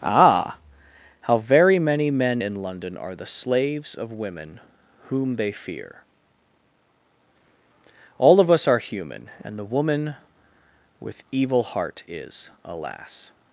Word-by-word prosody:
Ah! - - +5 0.7
How 120 - +3
very 150 +12 +6
many 150 -3 +1
men 125 -3 0
in 100 -3 -5
London 90 -1 -9
are 95 -1 -10
the - - -13
slaves 140 +4 -2
of 115 0 -10
women 85 -8 -10 0.5
whom 135 -1 -2
they 105 -3 -2
fear. 105 - -12 2.2
All 185 - +8
of 175 -3 +4
us 170 - +5
are 120 - +6
human, - - -11
and 105 +1 -11
the 105 - -8
woman 145 +5 -1 0.9
with - - -13
evil 130 -2 +1
heart 100 - -6
is, - - -9
alas! - - -10
125 Hz, 125 wpm, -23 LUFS, 105-145 Hz, 2.2 s, All